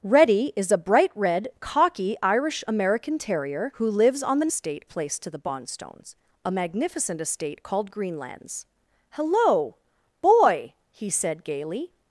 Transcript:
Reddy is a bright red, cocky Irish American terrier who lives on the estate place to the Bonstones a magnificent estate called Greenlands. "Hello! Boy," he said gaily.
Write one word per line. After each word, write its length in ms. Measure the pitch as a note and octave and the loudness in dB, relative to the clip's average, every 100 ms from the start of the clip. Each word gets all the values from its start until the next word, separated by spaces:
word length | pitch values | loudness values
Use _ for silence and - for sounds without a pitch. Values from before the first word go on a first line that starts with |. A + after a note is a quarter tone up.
Reddy 480 | G3 C4+ D#4+ G3+ C4+ | 4 6 6 4 0
is 160 | - F#3 | -4 2
a 80 | G3 | 2
bright 320 | E3+ A#3 F#4 | 4 4 4
red, 360 | G#3 G3 F3 A3 _ | 0 0 0 -4 _
cocky 580 | - C#4+ F4 E4+ F#3+ - | -4 2 2 2 -4 0
Irish 400 | F#3 A3 D4+ - - | 0 2 0 -6 -4
American 520 | A3 F#3+ A3+ - D4+ | 0 2 0 -2 -6
terrier 520 | - E3+ C#3 C#3+ A3 | -2 -4 -2 -4 -6
who 120 | - A3 | -4 -2
lives 360 | G#3 A#3 C#4 | 4 4 2
on 160 | C4 C#4 | -2 0
the 80 | D#4+ | 0
estate 420 | - E3 D3 _ | -4 -6 -10 _
place 320 | - D3 - | -8 -6 -8
to 100 | - | -10
the 80 | D3+ | -8
Bonstones 800 | - C3+ B2+ - - - - _ _ _ | -8 -8 -10 -14 -16 -18 -20 _ _ _
a 80 | - | -6
magnificent 720 | F#3 F3 G3 F4 D#4+ - D#3+ | -4 -4 -4 -4 -4 -6 -6
estate 420 | D#3 - D3+ D3 | -6 -6 -8 -8
called 260 | - G3 G3+ | -6 -4 -4
Greenlands. 760 | G#3 F#3+ D#3 B2+ - - - - _ _ _ _ | -8 -6 -6 -10 -14 -14 -16 -16 _ _ _ _
"Hello! 640 | - D#4 G#4 A4 F#3+ C3 _ _ _ _ _ | -6 0 2 4 2 -2 _ _ _ _ _
Boy," 540 | F4+ A#4 D4 D3+ A#2 _ _ | 4 6 6 2 -8 _ _
he 200 | _ G#3 | _ -6
said 360 | - F3 D#3+ - | -2 -2 -4 -6
gaily. 460 | C#3+ D#3 G3+ F4 _ _ | -6 -6 -8 -10 _ _